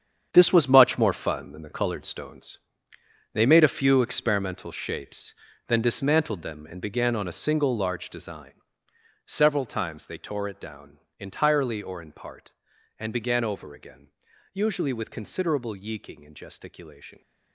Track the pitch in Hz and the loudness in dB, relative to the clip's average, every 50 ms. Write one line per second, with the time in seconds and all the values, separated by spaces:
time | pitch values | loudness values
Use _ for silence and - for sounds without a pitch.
0 | _ _ _ _ _ _ - 175 180 - - 175 - 131 131 135 123 - - - | _ _ _ _ _ _ 8 8 8 10 6 6 6 8 8 8 8 8 4 2
1 | 117 101 90 - - - 78 69 71 73 76 78 78 76 - - 104 92 87 76 | 2 2 2 0 -2 -2 -2 -2 -6 -12 -14 -14 -14 -12 -4 -4 -2 -2 -2 -4
2 | - - - - 71 67 76 69 - - - _ _ _ _ _ _ _ - _ | -6 -8 -8 -8 -10 -12 -14 -14 -14 -14 -14 _ _ _ _ _ _ _ -20 _
3 | _ _ _ _ _ _ _ 104 113 123 156 170 160 139 - - 131 135 135 131 | _ _ _ _ _ _ _ 0 4 8 8 8 8 6 4 0 2 4 4 4
4 | 120 - - - - 117 104 101 98 95 90 - - 87 - - - - 87 76 | 4 2 -2 -2 0 0 0 0 0 -4 -6 -8 -10 -12 -10 -8 -6 -6 -6 -6
5 | 69 _ - - - - - _ - - - _ _ - 120 113 110 120 - - | -6 _ -12 -12 -12 -12 -14 _ -20 -20 -20 _ _ 0 0 2 2 2 0 2
6 | 139 139 151 160 156 - 107 87 80 85 78 76 76 69 85 92 107 107 98 120 | 2 2 2 2 2 0 -6 -6 -6 -10 -10 -10 -12 -12 -10 -8 -8 -4 -2 0
7 | 120 123 120 110 98 90 - - - 151 156 151 143 135 123 107 98 90 92 87 | 0 0 0 0 -2 -4 -4 -2 0 0 0 2 0 0 0 0 -2 -2 -2 -6
8 | - - - 85 - - 82 78 71 65 _ _ _ _ _ _ _ _ _ _ | -8 -12 -10 -10 -10 -10 -10 -12 -14 -18 _ _ _ _ _ _ _ _ _ _
9 | _ _ _ _ _ - - - 151 151 139 147 131 - - 113 92 82 78 76 | _ _ _ _ _ -10 0 4 4 4 4 2 -4 -2 -4 -4 -4 -4 -6 -12
10 | - - 85 82 - - 104 104 101 101 95 _ - 80 73 71 71 71 69 _ | -12 -12 -12 -12 -10 -6 -6 -4 -4 -6 -6 _ -14 -14 -14 -16 -18 -20 -20 _
11 | _ _ _ _ 104 98 - - 151 151 151 147 135 123 113 104 95 92 92 87 | _ _ _ _ -12 -12 -4 0 2 2 2 2 0 -2 -4 -6 -6 -8 -8 -8
12 | 82 78 - - - 78 67 65 _ - _ _ _ _ _ _ _ _ _ _ | -10 -14 -16 -14 -14 -14 -14 -14 _ -20 _ _ _ _ _ _ _ _ _ _
13 | 110 113 107 123 110 120 120 123 120 110 101 90 - 76 71 65 - 73 69 71 | -8 -6 -6 -4 -2 0 0 0 0 -2 -4 -6 -8 -14 -14 -14 -16 -20 -20 -20
14 | 71 _ _ _ _ _ _ _ _ _ _ 190 208 220 - - 165 139 127 110 | -20 _ _ _ _ _ _ _ _ _ _ -2 -2 -2 0 0 -2 -2 -2 -2
15 | 110 - - 123 104 - - - 180 175 151 135 120 117 104 95 95 107 110 107 | -4 -6 -6 -8 -8 -6 -4 -2 0 0 0 0 -2 -4 -6 -6 -6 -6 -6 -6
16 | - - 82 76 73 76 76 - 85 82 - - - 92 - - 87 78 73 71 | -8 -14 -16 -16 -16 -18 -16 -16 -14 -14 -14 -14 -14 -16 -14 -14 -16 -16 -16 -18
17 | - - - - _ _ _ _ _ _ | -18 -20 -20 -20 _ _ _ _ _ _